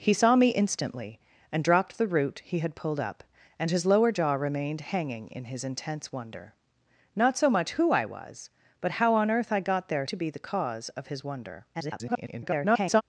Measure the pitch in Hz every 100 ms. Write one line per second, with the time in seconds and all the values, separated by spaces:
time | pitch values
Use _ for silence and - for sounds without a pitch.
0 | - 202 233 254 247 - 202 - 143 127
1 | 107 117 _ _ _ 156 151 175 190 -
2 | 220 170 139 - - 175 160 - 160 147
3 | 110 - - _ _ - 165 175 180 202
4 | 233 208 151 139 143 143 143 151 147 190
5 | 151 113 107 - 120 127 131 131 - 151
6 | - 135 113 95 92 _ _ _ _ _
7 | _ - 247 254 294 202 165 - 330 160
8 | 107 101 90 151 - _ _ _ 175 -
9 | 233 220 214 226 226 208 180 190 - 151
10 | 135 185 165 147 - 196 139 113 117 -
11 | - 143 139 135 98 85 _ 165 151 -
12 | 120 240 - 117 139 156 170 226 185 220